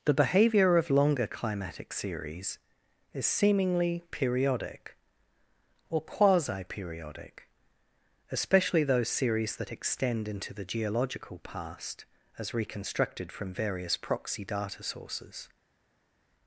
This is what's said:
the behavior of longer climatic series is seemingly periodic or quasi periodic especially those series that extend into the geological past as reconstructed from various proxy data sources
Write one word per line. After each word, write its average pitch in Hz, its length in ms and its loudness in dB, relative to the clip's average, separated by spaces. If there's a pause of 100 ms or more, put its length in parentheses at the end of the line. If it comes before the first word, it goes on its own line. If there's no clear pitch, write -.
the 147 100 4
behavior 190 600 4
of 160 120 0
longer 139 380 4
climatic 101 640 -6
series 82 640 -6 (560)
is 135 120 -2
seemingly 180 880 2
periodic 127 840 0 (920)
or 160 100 0
quasi 160 640 4
periodic 82 880 -10 (840)
especially 165 540 2
those 127 240 2
series 113 480 0
that - 160 -8
extend 113 560 -2
into 104 260 -6
the 101 120 -6
geological 113 760 -2
past - 680 -10 (320)
as 110 160 -6
reconstructed 104 760 -2
from 95 200 -6
various 92 460 -2
proxy - 480 -4
data 104 380 -6
sources - 680 -10 (960)